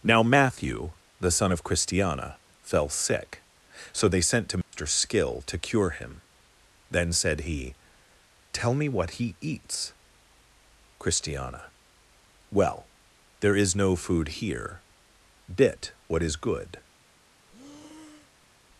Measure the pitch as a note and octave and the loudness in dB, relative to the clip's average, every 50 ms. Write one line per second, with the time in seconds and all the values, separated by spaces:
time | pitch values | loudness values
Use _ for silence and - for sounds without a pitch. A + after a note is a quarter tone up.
0 | - A2 A2+ A2+ A2+ A#2 C3 C#3+ C#3 B2+ - - - C2+ A1+ G#1+ - E2 - - | 4 6 6 6 6 6 6 6 6 4 0 -2 -6 -6 -4 -6 -8 -10 -12 -14
1 | _ _ _ _ F2+ F2+ F2 - G#2+ F#2 F2+ E2 - - F#2+ - - - F2+ F#2 | _ _ _ _ 0 2 2 4 4 2 2 0 0 -2 -2 0 0 0 0 0
2 | G2+ F2+ D2+ - - - - - _ _ _ _ - - - E2 D2 D2 - - | 0 0 -2 -4 -6 -10 -14 -18 _ _ _ _ -6 0 0 0 0 0 -2 -4
3 | - - A2+ - - - - - _ _ _ _ _ _ - - - - - - | -2 -2 -2 -2 -4 -10 -18 -20 _ _ _ _ _ _ -20 -20 -20 -12 -2 2
4 | - G2 F2 F#2 - - - A#2 F#2 - - F#2 - _ - - D2+ D2+ - - | 2 4 4 4 2 2 2 0 0 -2 -4 -6 -6 _ -8 -10 -4 -2 -2 -2
5 | - - - G#2 D#2 B1+ A1+ B1 - - - D#2+ - - - A2 G2 F2 - - | -2 0 0 0 0 0 -2 -8 -8 -8 -8 -8 -6 -2 0 2 2 2 -2 -6
6 | - - - - _ _ _ _ _ _ _ _ _ _ _ _ _ _ - F2+ | -12 -14 -16 -18 _ _ _ _ _ _ _ _ _ _ _ _ _ _ 0 0
7 | F2 E2+ E2+ - - F2 D2+ C#2+ C#2+ F2 D#2 C#2 B1+ C2 - _ _ _ _ _ | 0 2 0 0 0 0 -2 -2 -4 -6 -6 -6 -6 -10 -14 _ _ _ _ _
8 | _ _ _ _ _ _ _ _ _ _ - - - A#2+ B2+ C#3+ D3+ C#3+ B2+ G2 | _ _ _ _ _ _ _ _ _ _ -6 -2 0 0 0 0 -2 0 0 0
9 | E2+ - - - A#2+ A2+ F2 _ - D#3 C3+ - _ - - - - - - _ | -2 -2 -2 -4 -4 -4 -4 _ -8 -8 -8 -8 _ -8 -8 -8 -8 -10 -12 _
10 | _ _ _ _ _ _ _ _ _ _ _ _ _ _ _ _ _ _ _ _ | _ _ _ _ _ _ _ _ _ _ _ _ _ _ _ _ _ _ _ _
11 | - F2+ E2+ - - D#2+ C#2+ C2+ C2 A#1+ A#1+ - - - _ _ _ _ _ _ | -4 -2 -2 -2 -4 -6 -8 -8 -8 -10 -10 -14 -18 -20 _ _ _ _ _ _
12 | _ _ _ _ _ _ _ _ _ _ - G2 F#2 - - - - - _ _ | _ _ _ _ _ _ _ _ _ _ 2 2 2 2 0 -6 -14 -20 _ _
13 | _ _ _ _ _ _ _ _ G2+ G2+ G2+ G2+ G2+ F#2+ F2 G2 G2 F#2+ F#2 E2+ | _ _ _ _ _ _ _ _ 2 4 4 4 4 2 4 2 4 4 4 2
14 | - - F2+ E2+ D#2+ D2+ D#2 - A#2 G2 C2 A#1 A1 - - - _ _ _ _ | 2 0 2 2 2 -2 -4 -6 -6 -4 -4 -6 -8 -10 -12 -14 _ _ _ _
15 | _ _ _ _ _ _ _ _ _ - F2+ - C3+ - - - - - - _ | _ _ _ _ _ _ _ _ _ -10 4 4 4 4 4 -2 -12 -14 -14 _
16 | _ _ D#2+ D#2+ E2+ D#2+ D2+ - - A#2 E2+ A1 - - - - _ _ _ _ | _ _ 0 0 0 0 -2 -2 -2 -2 -2 -2 -4 -12 -16 -18 _ _ _ _
17 | _ _ _ _ _ _ _ _ _ _ - A3+ C4+ C#4+ D4 D4 D4+ D4+ D#4 D#4 | _ _ _ _ _ _ _ _ _ _ -20 -20 -20 -20 -20 -20 -20 -20 -20 -20
18 | D#4 D4+ D4+ D4+ D4 _ _ _ _ _ _ _ _ _ _ | -20 -20 -20 -20 -20 _ _ _ _ _ _ _ _ _ _